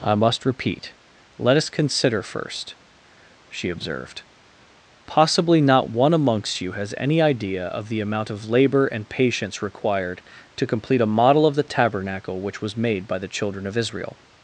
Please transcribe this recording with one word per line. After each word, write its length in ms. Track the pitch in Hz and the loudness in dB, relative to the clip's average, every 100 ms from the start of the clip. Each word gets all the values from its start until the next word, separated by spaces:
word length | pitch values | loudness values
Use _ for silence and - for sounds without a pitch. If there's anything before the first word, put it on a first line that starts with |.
"I 120 | 107 | 2
must 300 | 104 113 - | 4 4 2
repeat, 480 | 135 127 117 - - - _ _ _ - | -2 -2 -4 -4 -10 -20 _ _ _ -2
let 200 | 117 143 | 2 2
us 120 | - | 2
consider 540 | - 147 - 135 107 | -2 -2 0 0 0
first," 520 | - - - - - - _ _ _ _ - _ _ | -4 -10 -10 -12 -14 -18 _ _ _ _ -20 _ _
she 200 | - 98 | -6 -6
observed. 540 | 85 87 69 64 - - _ _ _ _ _ _ _ | -6 -6 -8 -10 -16 -20 _ _ _ _ _ _ _
"Possibly 560 | - - 160 - 170 165 | -2 2 4 2 4 4
not 280 | 139 131 - | 6 4 2
one 240 | 113 139 | 2 2
amongst 480 | 165 139 110 - - | 4 2 0 -2 -6
you 100 | 90 | -6
has 240 | 92 104 - | -6 -8 -4
any 240 | 131 160 | 0 2
idea 440 | 156 123 101 92 | 2 0 -4 -4
of 220 | 87 117 107 | -6 -8 -6
the 120 | 110 | -4
amount 300 | 104 107 107 | -2 -4 -4
of 200 | 104 110 | -8 2
labor 380 | 120 135 139 135 | 4 6 4 2
and 220 | 117 104 | -2 -8
patience 520 | - 127 - 101 - | 0 0 0 -6 -6
required 600 | 101 - 113 98 90 90 - - - - | -8 -4 -2 0 -2 -8 -14 -20 -18 -6
to 100 | 123 | -2
complete 360 | 117 - 131 | -2 0 2
a 40 | 110 | 4
model 400 | 110 123 147 156 | 6 6 6 4
of 100 | 143 | 2
the 60 | |
Tabernacle 760 | 143 - 117 104 95 95 - 92 | -2 0 0 0 -6 -8 -8 -6
which 220 | 98 - | -6 -6
was 160 | 107 110 | -8 -2
made 300 | 117 101 98 | -2 -2 -2
by 100 | 95 | -6
the 100 | 95 | -6
children 380 | - 104 98 98 | -6 -6 -4 -4
of 100 | 113 | -4
Israel." 400 | 110 90 - - _ _ | -4 -6 -10 -12 _ _